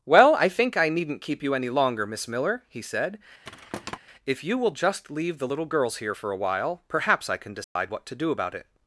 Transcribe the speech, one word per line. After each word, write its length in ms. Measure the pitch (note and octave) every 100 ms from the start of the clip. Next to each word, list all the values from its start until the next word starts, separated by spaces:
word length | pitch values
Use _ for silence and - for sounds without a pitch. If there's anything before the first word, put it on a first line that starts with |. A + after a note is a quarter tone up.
"Well, 300 | - E3+ C4+
I 160 | D#4 F3
think 260 | F#3 B3
I 140 | G3+ D#3+
needn't 320 | E3 D#3 C#3
keep 220 | - C#3
you 100 | C#3+
any 160 | C3+ B2
longer, 380 | C3 C3+ A2+ G#2
Miss 200 | A2 -
Miller," 360 | A#2+ D#3 B3 _
he 140 | A#2+
said. 380 | - G#2+ D#3 G#3 - - - - - - - - - -
"If 180 | - C3
you 140 | D3+ B3+
will 140 | A3+
just 400 | D3+ F3 F#3+ -
leave 260 | D3+ E3+ D#3
the 100 |
little 200 | B2+ C#3+
girls 320 | D#3+ D#3 A#2+ -
here 180 | G#2+
for 160 | G2+ G#2+
a 80 | F#2+
while 460 | G2 F#2+ C3+ F3+ _
perhaps 400 | D#3 G#3 F#3 -
I 100 | F#2
can 180 | A2+ G2+
decide 340 | - F2+ F#2
what 160 | G#2+
to 120 | - B2+
do 160 | D#3+
about 220 | G#2 F#2
it." 120 | F#2 - _